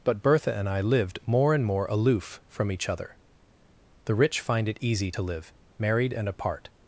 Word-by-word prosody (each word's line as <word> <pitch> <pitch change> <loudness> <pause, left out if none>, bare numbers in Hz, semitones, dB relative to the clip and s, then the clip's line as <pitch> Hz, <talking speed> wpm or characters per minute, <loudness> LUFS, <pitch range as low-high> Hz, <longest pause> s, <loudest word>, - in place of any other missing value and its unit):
But 110 -4 0
Bertha 145 -1 +4
and 100 -2 -3
I 95 0 -1
lived 105 -3 +1
more 130 +6 +4
and 150 -4 +2
more 100 -2 0
aloof 110 +1 0
from 100 -2 -3
each 95 -1 -3
other. - - -6 0.9
The 110 - 0
rich 145 +7 +3
find 115 -3 0
it 110 0 -4
easy 105 -6 -1
to 90 - -5
live 85 -3 -7 0.3
married 115 +4 +2
and 110 -4 -3
apart. 95 - -6
110 Hz, 190 wpm, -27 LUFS, 100-125 Hz, 0.9 s, Bertha